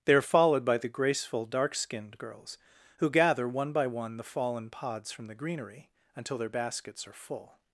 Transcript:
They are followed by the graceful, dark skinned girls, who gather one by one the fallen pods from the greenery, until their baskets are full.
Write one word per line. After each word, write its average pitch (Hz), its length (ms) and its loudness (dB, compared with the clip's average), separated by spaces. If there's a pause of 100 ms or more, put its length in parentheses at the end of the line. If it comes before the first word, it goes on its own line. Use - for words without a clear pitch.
They 147 80 8
are 139 80 8
followed 156 440 6
by 120 120 4
the 117 120 -4
graceful, 131 560 -2
dark 131 300 -2
skinned 107 420 -8
girls, 107 400 -14 (400)
who 160 120 2
gather 147 380 4
one 135 240 -2
by 147 160 2
one 113 300 -6
the 117 60 -10
fallen 120 460 -4
pods 110 420 -8
from 117 160 -12
the 110 80 -12
greenery, 131 560 -10 (260)
until 127 220 -6
their 113 100 -4
baskets 117 580 -6
are 101 60 -20
full. - 480 -14 (140)